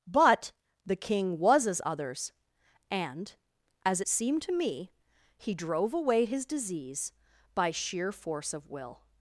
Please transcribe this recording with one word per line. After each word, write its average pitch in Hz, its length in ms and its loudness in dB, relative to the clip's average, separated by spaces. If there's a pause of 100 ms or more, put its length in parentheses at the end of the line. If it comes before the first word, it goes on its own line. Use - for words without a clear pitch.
But 247 440 6 (340)
the 196 100 0
King 190 420 -2
was 220 300 6
as 180 180 -2
others, 147 460 -6 (580)
and, 165 440 -4 (520)
as 190 160 2
it 190 100 -2
seemed 277 340 0
to 359 100 -4
me, 202 380 -2 (460)
he 208 180 -4
drove 170 380 0
away 247 320 2
his 254 200 -4
disease 175 680 -8 (420)
by 175 160 2
sheer 180 400 -4
force 156 420 -6
of 151 160 -10
will. 127 320 -12 (200)